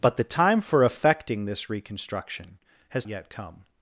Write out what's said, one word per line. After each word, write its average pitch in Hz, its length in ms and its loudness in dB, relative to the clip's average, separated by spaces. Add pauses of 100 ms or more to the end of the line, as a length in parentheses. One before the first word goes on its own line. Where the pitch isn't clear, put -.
But 123 160 2
the 120 60 0
time 196 380 2
for 147 220 4
effecting 123 600 2
this 101 240 -8
reconstruction 98 880 -10 (320)
has 120 180 -6
yet 101 220 -12
come. 90 340 -16 (180)